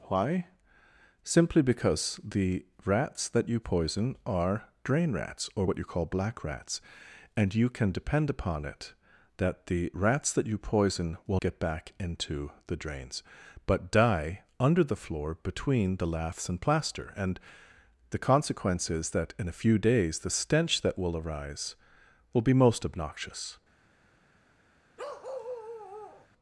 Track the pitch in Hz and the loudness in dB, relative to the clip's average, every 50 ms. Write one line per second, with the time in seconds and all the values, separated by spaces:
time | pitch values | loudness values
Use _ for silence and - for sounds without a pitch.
0 | - - 98 92 101 139 175 185 175 - _ _ _ _ _ - _ - _ _ | -2 0 0 2 2 2 0 -2 -2 -6 _ _ _ _ _ -20 _ -20 _ _
1 | - _ _ _ _ - - 170 170 165 - 170 139 127 117 - - 101 - - | -20 _ _ _ _ 4 6 6 6 8 6 4 6 6 2 2 2 2 2 2
2 | - - - - - 107 - 104 95 92 92 - - _ _ - - 95 98 110 | -2 -6 -8 -8 -12 -2 0 2 2 2 0 -2 -4 _ _ -6 0 2 2 2
3 | 147 - - - - - - 120 110 - 117 113 - - 98 87 82 78 - 95 | 2 -2 -4 -6 -8 0 0 0 0 2 -2 -2 0 0 0 2 2 0 0 -2
4 | 107 131 - - _ - 101 90 85 92 101 110 - - _ _ _ - 127 160 | -2 -2 -4 -6 _ -2 0 2 2 2 0 -2 -4 -12 _ _ _ 0 0 2
5 | 175 160 110 - - - - - - - - 107 95 87 82 73 - - - 90 | 2 0 0 -2 -4 -6 -8 -8 -10 -6 -2 0 0 0 0 -2 -4 -4 -2 -2
6 | 82 - - 92 95 110 - - - 80 71 60 - - - - - - - - | -2 0 0 0 0 -2 -4 -6 -8 -8 -8 -8 -8 -10 -10 -10 -10 -18 -20 -20
7 | - - - - - - _ 113 104 95 98 110 117 123 - - 113 98 85 - | -20 -20 -20 -20 -20 -6 _ 2 2 2 4 2 2 2 2 2 0 0 0 -2
8 | - - 143 151 156 143 131 - - 95 82 76 73 71 - _ - - - _ | -4 -2 0 0 0 0 -2 -4 -4 -4 -4 -4 -6 -8 -10 _ -16 -18 -18 _
9 | _ _ - _ _ _ _ - 95 90 - _ _ - 92 87 85 - - 87 | _ _ -20 _ _ _ _ 0 0 0 0 _ _ -2 0 0 0 -2 -2 2
10 | 95 107 131 147 - - - 135 175 117 107 98 - - - 107 101 98 - - | 2 2 2 2 -2 0 0 0 0 0 -4 -4 -2 0 2 4 4 4 2 0
11 | 87 82 80 - _ - 98 92 - 92 - _ 90 82 78 82 - - - _ | -4 -4 -4 -8 _ 0 0 0 0 0 -2 _ -2 -2 -2 -4 -10 -16 -12 _
12 | 95 87 82 - - - 78 71 71 69 - - _ - 90 76 - 78 73 67 | -6 -6 -6 -6 -6 -6 -6 -6 -6 -8 -10 -18 _ -8 -8 -6 -6 -10 -8 -10
13 | 65 64 - - - - - - - - - - _ - 98 87 85 90 - 107 | -12 -12 -12 -14 -14 -16 -20 -20 -20 -20 -20 -8 _ 2 2 2 0 2 4 6
14 | 113 120 101 80 73 80 95 - _ _ _ _ 131 139 170 185 170 139 104 - | 6 6 4 2 0 -4 -6 -8 _ _ _ _ 4 4 6 4 4 2 0 -6
15 | - - 82 76 73 78 82 - _ 95 - - - 143 135 120 101 92 95 90 | -4 -6 -6 -4 -4 -4 -6 -4 _ -8 -6 -4 0 2 2 4 4 2 2 0
16 | 90 82 82 80 80 82 87 - - - 90 90 - 147 151 160 147 - - - | 0 -2 -2 -2 -4 -4 -6 -6 -6 -6 -6 -2 0 2 2 2 0 -4 -8 -8
17 | - - - - 98 92 90 - - - - - - - - - _ _ _ _ | -14 -12 -6 -4 -4 -4 -4 -6 -10 -20 -20 -20 -20 -20 -20 -20 _ _ _ _
18 | _ _ - 98 - - 127 147 147 - - - - 101 90 85 - - 85 80 | _ _ -8 -4 2 4 4 4 2 -2 -6 -2 0 0 0 0 -2 -4 -4 -4
19 | 82 - - 95 82 - - - - 85 - - - 110 113 101 95 110 127 120 | -4 -2 -2 -2 -2 -2 -6 -8 -6 -6 -6 0 4 4 4 6 4 4 4 4
20 | 90 80 78 - - 90 - - - _ 156 156 170 160 - - - 95 - - | 2 0 -2 -4 -6 -4 -4 -4 0 _ 2 2 2 0 -2 0 0 0 0 0
21 | 92 87 85 82 80 82 78 73 71 71 73 - - - - _ _ _ - - | -4 -2 -2 -4 -6 -6 -8 -8 -8 -10 -10 -10 -12 -12 -14 _ _ _ -20 -20
22 | - _ _ _ _ _ _ 123 113 131 131 131 131 120 107 - - 85 - 90 | -20 _ _ _ _ _ _ 2 4 4 6 8 8 6 6 4 -4 -6 -6 -6
23 | 78 73 - - - - - - - - - - _ _ _ _ _ _ _ _ | -8 -8 -8 -10 -12 -12 -10 -12 -12 -12 -14 -18 _ _ _ _ _ _ _ _
24 | _ _ _ _ _ _ _ _ _ _ _ _ _ _ _ _ _ _ _ - | _ _ _ _ _ _ _ _ _ _ _ _ _ _ _ _ _ _ _ -14
25 | 494 587 508 - - 508 539 508 440 480 508 466 440 453 466 440 415 381 392 427 | -12 -12 -12 -14 -12 -12 -12 -10 -10 -10 -10 -10 -12 -14 -14 -14 -16 -16 -16 -16
26 | 415 359 302 294 - _ _ _ | -16 -16 -18 -20 -20 _ _ _